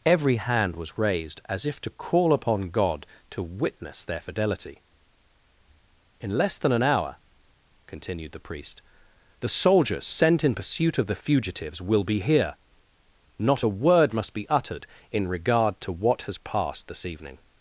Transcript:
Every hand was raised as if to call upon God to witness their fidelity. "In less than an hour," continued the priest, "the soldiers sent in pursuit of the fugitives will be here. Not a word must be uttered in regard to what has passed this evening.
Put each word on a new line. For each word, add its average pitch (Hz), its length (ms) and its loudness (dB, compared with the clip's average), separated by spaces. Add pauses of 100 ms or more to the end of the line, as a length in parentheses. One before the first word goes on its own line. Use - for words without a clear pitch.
Every 151 320 4
hand 104 380 0
was 82 220 -10
raised 90 500 -2
as 95 160 -4
if 147 180 -4
to - 100 -6
call 170 420 2
upon 104 360 0
God 85 360 0 (240)
to - 140 -6
witness 87 600 -6
their 82 180 -6
fidelity. 104 640 -4 (1400)
"In 104 160 -2
less 190 200 0
than 143 140 0
an 117 120 2
hour," 101 340 0 (680)
continued 82 460 -10
the - 80 -14
priest, - 420 -14 (600)
"the 117 80 -4
soldiers 156 580 4
sent 160 380 4
in 123 100 2
pursuit - 440 0
of 107 80 0
the 98 100 -2
fugitives 87 640 -2
will 101 240 2
be 107 160 0
here. 110 340 2 (840)
Not 123 260 2
a 117 60 2
word 135 440 4
must 110 220 -4
be 104 160 -6
uttered 123 340 -2 (260)
in 101 180 0
regard 104 520 0
to 92 120 -6
what 107 300 0
has 98 140 -8
passed - 520 -4
this - 180 -8
evening. 76 320 -10 (220)